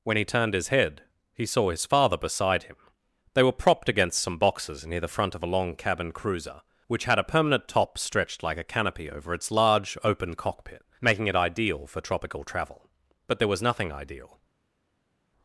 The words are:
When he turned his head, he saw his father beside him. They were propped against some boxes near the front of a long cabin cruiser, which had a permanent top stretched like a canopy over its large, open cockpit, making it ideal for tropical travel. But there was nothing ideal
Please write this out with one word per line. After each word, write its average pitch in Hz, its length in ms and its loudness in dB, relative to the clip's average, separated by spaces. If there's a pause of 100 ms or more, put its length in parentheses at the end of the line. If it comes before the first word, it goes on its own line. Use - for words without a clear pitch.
When 110 140 2
he 104 80 2
turned 113 300 2
his 90 140 -2
head, 87 340 2 (300)
he 117 120 -6
saw 104 240 2
his 82 160 -4
father 131 300 4
beside 90 480 0
him. - 140 -20 (560)
They 131 100 6
were 127 80 6
propped - 380 4
against 98 320 2
some 90 160 -4
boxes 80 480 0
near 85 160 -4
the 85 80 -6
front 98 260 -2
of 82 80 -8
a 87 60 -4
long 90 260 0
cabin 87 380 -4
cruiser, 85 480 -6 (260)
which 117 160 -4
had 117 160 2
a - 40 -2
permanent 151 440 0
top - 300 0
stretched - 440 -4
like 80 160 -4
a 85 60 -10
canopy 87 460 -4
over 73 240 -8
its - 180 -6
large, 107 520 4
open 92 320 -2
cockpit, - 480 -8 (180)
making 110 260 2
it 92 80 0
ideal 87 500 0
for - 140 -10
tropical 80 440 -6
travel. - 460 -8 (380)
But - 120 -2
there 107 80 2
was 95 140 0
nothing 113 300 -2
ideal 69 480 -14 (1040)